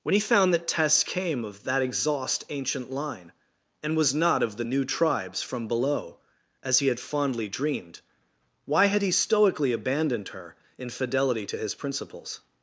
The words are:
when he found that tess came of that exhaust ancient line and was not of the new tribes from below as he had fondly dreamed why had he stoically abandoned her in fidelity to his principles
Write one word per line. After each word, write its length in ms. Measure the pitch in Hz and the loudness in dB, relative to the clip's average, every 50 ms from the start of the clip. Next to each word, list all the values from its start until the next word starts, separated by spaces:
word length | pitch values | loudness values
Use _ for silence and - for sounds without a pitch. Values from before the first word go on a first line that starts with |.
| _ | _
when 100 | 151 185 | 2 2
he 60 | 208 | 2
found 340 | 208 - 240 208 190 185 180 | 4 4 6 6 6 6 4
that 140 | 170 - | 2 2
tess 360 | - - 170 160 151 - - - | -2 0 2 2 4 4 2 2
came 420 | - - 180 190 180 147 123 113 | 0 -2 -2 -2 0 -2 -2 -2
of 180 | 104 98 - - | -4 -6 -8 -6
that 180 | 139 131 135 | -2 0 2
exhaust 640 | 131 127 120 - - 151 147 139 127 - - - - - | 0 0 0 -2 0 0 0 0 -2 -2 -4 -4 -4 -6
ancient 420 | 147 139 139 - - 135 123 - | -6 -4 -4 -4 -4 -4 -6 -4
line 400 | 131 139 151 147 120 92 87 85 _ _ _ _ _ _ _ _ _ _ - | -4 -4 -4 -4 -6 -8 -12 -18 _ _ _ _ _ _ _ _ _ _ -4
and 120 | 156 160 | 0 2
was 180 | 156 151 123 127 | 2 2 2 2
not 280 | 151 165 175 151 127 | 2 2 2 4 2
of 160 | 123 110 104 | 2 0 0
the 60 | 107 | -4
new 240 | 117 117 127 139 131 | -4 0 0 0 0
tribes 560 | 131 - - 165 160 139 107 95 95 92 - | -2 0 2 2 2 2 0 -2 -6 -8 -8
from 260 | - - 135 120 117 | -8 -6 -6 -6 -2
below 500 | 107 117 117 123 143 147 120 90 82 - _ _ _ _ _ _ _ _ _ - | -2 0 0 2 0 0 -2 -4 -8 -14 _ _ _ _ _ _ _ _ _ -2
as 160 | 131 127 - | 0 0 2
he 80 | 139 | 2
had 120 | 135 123 - | 2 0 0
fondly 500 | - - - 147 143 139 123 117 110 101 | -4 -4 -2 0 0 0 -2 -2 -4 -6
dreamed 520 | 98 - 139 156 143 110 90 85 80 - _ _ _ _ _ _ _ _ _ _ _ _ _ | -4 -2 -2 -2 -2 -4 -6 -12 -18 -20 _ _ _ _ _ _ _ _ _ _ _ _ _
why 220 | - 143 170 202 | 0 2 4 4
had 140 | 196 202 208 | 4 4 2
he 100 | 202 185 | 2 2
stoically 640 | 165 - - - 220 208 214 196 - - 147 127 120 | 2 0 0 2 4 4 4 4 4 2 2 2 2
abandoned 560 | 110 101 131 135 151 160 147 123 107 98 - | 0 0 0 0 2 2 0 0 -2 -4 -8
her 260 | - 95 87 85 - _ _ _ _ | -10 -12 -12 -14 -18 _ _ _ _
in 120 | - 127 123 | -10 -10 -10
fidelity 560 | 113 - 131 123 127 131 139 135 123 113 101 | -4 -4 -4 0 0 0 2 2 0 0 -2
to 100 | 101 - | -4 -4
his 180 | 101 110 104 - | -4 -4 -6 -6
principles 680 | - - 139 135 - 104 87 - 87 - - - - _ _ _ _ | -6 -6 -6 -4 -6 -8 -8 -10 -14 -12 -12 -14 -14 _ _ _ _